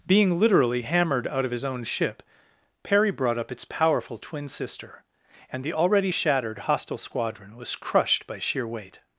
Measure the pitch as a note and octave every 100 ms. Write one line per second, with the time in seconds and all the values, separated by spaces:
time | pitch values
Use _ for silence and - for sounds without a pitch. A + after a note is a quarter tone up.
0 | - G3+ G3 E3+ A3 F#3 B2 B2 A#2 F3
1 | E3+ C3 A2+ C3+ B2+ A#2+ C3+ B2+ A#2+ -
2 | C3+ - _ _ _ _ _ _ - G3+
3 | G#3+ C#3 B2+ A#2 A#2 B2 - - D#3+ C3+
4 | - A#2 - D3 D3 - B2+ - A2+ -
5 | _ _ _ - - C3 C3+ D#3 F3+ G3+
6 | F#3+ - D#3+ C3+ A#2 G#2+ - C#3+ - B2
7 | - C3+ A#2 A2 G2+ A2+ A#2+ - - F#3+
8 | - - - G#2 - C3+ A2+ A2+ F#2+ -
9 | _